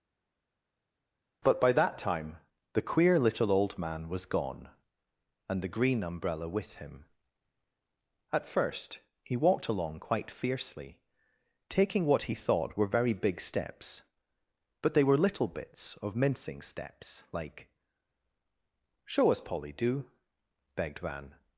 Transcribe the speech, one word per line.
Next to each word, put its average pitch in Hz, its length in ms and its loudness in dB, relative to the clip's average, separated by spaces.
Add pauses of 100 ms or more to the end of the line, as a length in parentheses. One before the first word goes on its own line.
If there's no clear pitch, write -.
(1400)
"But - 160 6
by 127 140 6
that 156 240 2
time 82 420 -4 (320)
the 110 100 2
queer 175 380 4
little 110 320 2
old 98 260 2
man 80 300 -6
was 92 180 -4
gone, 71 440 -4 (800)
and 98 120 -2
the 90 120 -6
green 120 280 0
umbrella 85 460 -4
with 98 280 -6
him. 71 280 -16 (1300)
At 151 160 -2
first - 520 -2 (260)
he 127 100 -4
walked 147 320 2
along 82 320 -4
quite - 320 -4
fiercely, - 720 -6 (680)
taking 196 380 0
what 143 180 4
he 110 100 -2
thought - 440 0
were 104 100 2
very 117 260 2
big 95 280 0
steps, - 600 -2 (760)
but 156 140 0
they 143 100 8
were 139 220 6
little 135 220 0
bits - 500 -4
of 101 180 -6
mincing 120 460 0
steps - 720 -4
like" 80 360 -8 (1300)
"Show 240 260 2
us, 113 120 2
Polly, 73 320 -8
do," 127 360 -2 (680)
begged 78 240 -4
Van. 71 360 -8 (220)